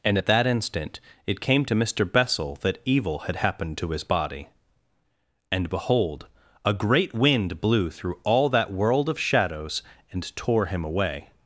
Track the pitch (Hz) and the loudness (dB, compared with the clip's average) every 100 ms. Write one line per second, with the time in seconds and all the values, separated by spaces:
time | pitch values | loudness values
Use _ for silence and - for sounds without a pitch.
0 | 107 101 95 110 123 120 - 82 76 - | 2 2 4 2 4 0 -2 -6 -6 -12
1 | - - - 98 - 135 139 110 113 - | -20 -10 -6 -4 2 2 2 0 0 0
2 | 95 127 123 - 73 71 95 - - 135 | 2 2 2 -2 -4 -2 -2 -2 0 0
3 | 95 73 - 85 101 - 82 78 85 78 | 0 -4 -6 -2 -2 -2 -6 -4 -4 -4
4 | - 90 76 69 - _ _ _ _ _ | -2 -2 -2 -8 -14 _ _ _ _ _
5 | _ _ _ _ _ 92 85 - - 127 | _ _ _ _ _ -4 -2 -4 0 2
6 | 87 73 - _ _ _ 104 101 104 135 | 0 -4 -16 _ _ _ -2 0 4 4
7 | 190 113 139 131 92 82 107 117 85 - | 2 2 4 4 0 0 2 2 2 -4
8 | 90 85 104 120 143 123 107 95 107 131 | -6 -4 2 2 4 2 0 0 2 2
9 | 147 156 - 131 92 78 78 - - - | 0 -4 0 2 0 -4 -8 -10 -12 -20
10 | _ 90 - - - 113 92 90 80 90 | _ -8 -8 -6 0 0 2 -2 -2 -2
11 | 92 73 - _ | -2 -4 -12 _